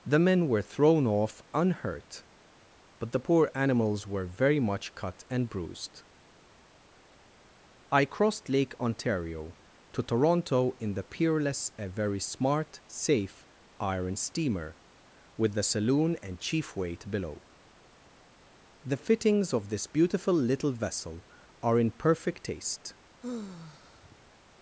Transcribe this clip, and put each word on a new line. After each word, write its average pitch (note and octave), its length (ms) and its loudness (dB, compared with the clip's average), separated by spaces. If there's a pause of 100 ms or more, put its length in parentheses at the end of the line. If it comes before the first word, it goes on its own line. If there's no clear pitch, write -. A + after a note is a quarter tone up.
The C#3 140 4
men F3+ 280 4
were G#2+ 160 2
thrown D3+ 420 4
off G#2+ 380 0 (100)
unhurt, C#3 680 -2 (760)
but A#2 140 -8
the C3 80 0
poor E3 340 4
animals A#2 540 2
were F#2+ 180 -2
very C3 340 2
much G2+ 380 -2
cut - 340 -8
and B2+ 200 -2
bruised. F2+ 540 -10 (1900)
I C#3+ 140 4
crossed - 420 -2
Lake C3+ 320 0
Ontario E2+ 760 -4 (340)
to B2 100 -4
Toronto B2+ 800 2
in G#2 140 -4
the G2 100 -4
Peerless, D#3 720 -2
a G2+ 100 -6
very G2+ 320 -2
smart, C#3+ 640 -2
safe, - 600 -2 (340)
iron F#2+ 360 -2
steamer, G2 600 -4 (580)
with A2 180 2
the G#2 100 0
saloon C#3 580 2
and F#2 180 -10
chief - 360 -4
weight F2+ 340 -6
below. F2+ 340 -6 (1400)
The C3+ 120 -2
fittings G#3 540 2
of G#2 180 -2
this G#2+ 160 -4
beautiful F3+ 480 2
little C3+ 380 2
vessel G2+ 540 -8 (360)
are A#2 160 4
in A#2 140 4
perfect - 520 0
taste. - 500 -8 (1700)